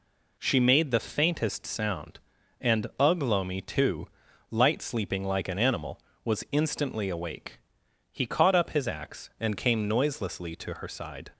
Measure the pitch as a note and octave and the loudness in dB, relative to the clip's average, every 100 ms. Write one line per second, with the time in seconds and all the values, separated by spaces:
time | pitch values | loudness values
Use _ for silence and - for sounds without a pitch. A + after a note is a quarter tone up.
0 | _ _ _ _ - C3+ B2 C3+ D#3 A#2 | _ _ _ _ 0 4 6 4 4 0
1 | - - D#3+ E3 A2 - - - G#2+ E2+ | 0 0 0 2 -2 -4 -8 -4 -2 -2
2 | - - _ _ _ _ B2 A2 G#2 - | -6 -16 _ _ _ _ 0 2 0 2
3 | C#3+ F3+ C3 G2+ F#2 F#2 - - C3 D#2+ | 4 4 2 2 2 -4 -2 2 2 0
4 | E2 _ _ _ _ A2+ C3 - - A#2 | -8 _ _ _ _ 2 2 2 -4 -4
5 | G2+ G2 G2 F#2+ - F#2 B2 G2 D2 - | -2 -2 0 -2 -2 0 0 0 -6 -10
6 | _ _ A#2 G#2+ - C#3+ D#3 - C#3+ A2 | _ _ -2 -2 0 0 0 -2 -4 -2
7 | G2 E2+ E2+ C2 - - _ _ _ _ | -2 -2 -4 -8 -14 -20 _ _ _ _
8 | _ - B2 - F3 F#3 E3+ D3+ A#2+ D2+ | _ -6 -4 4 4 4 2 0 -2 -6
9 | D2 - - _ A2 G2+ B2 A#2 G#2 A2+ | -8 -12 -16 _ -2 0 2 2 2 2
10 | D3 C#3 G2 - F2 E2 - E2+ F2+ - | 0 -2 -6 -4 -8 -6 -8 -8 -8 -8
11 | D#2+ C#2 - | -10 -10 -12